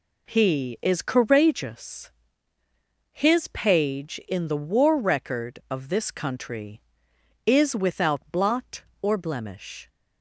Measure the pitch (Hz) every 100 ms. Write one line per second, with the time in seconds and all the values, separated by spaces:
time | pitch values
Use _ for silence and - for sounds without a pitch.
0 | _ _ _ 226 208 147 127 117 185 180
1 | - 254 220 277 320 - 120 113 - -
2 | - _ _ _ _ _ _ _ _ _
3 | _ - 302 330 - - 214 175 147 135
4 | 151 - - 180 160 147 147 214 294 311
5 | 196 143 - 123 117 - _ 131 131 139
6 | - - 143 127 - 117 104 104 _ _
7 | _ _ _ _ - 269 294 220 185 -
8 | 165 147 _ 175 196 247 _ - _ _
9 | 202 208 165 135 107 92 - - - _
10 | _ _